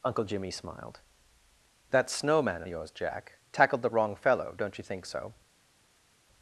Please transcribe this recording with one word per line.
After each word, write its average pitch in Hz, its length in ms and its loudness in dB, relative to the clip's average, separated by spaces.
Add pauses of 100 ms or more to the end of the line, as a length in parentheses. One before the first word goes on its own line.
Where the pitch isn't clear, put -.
Uncle 127 200 0
Jimmy 98 260 -4
smiled. - 520 -12 (880)
"That 127 180 4
snowman 127 540 2
of 85 40 -8
yours, 82 220 -8
Jack, - 440 -6 (180)
tackled 135 320 6
the 123 80 2
wrong 107 240 2
fellow, 107 420 0
don't 101 220 -6
you - 40 -12
think 92 220 -10
so?" 95 300 -8 (1080)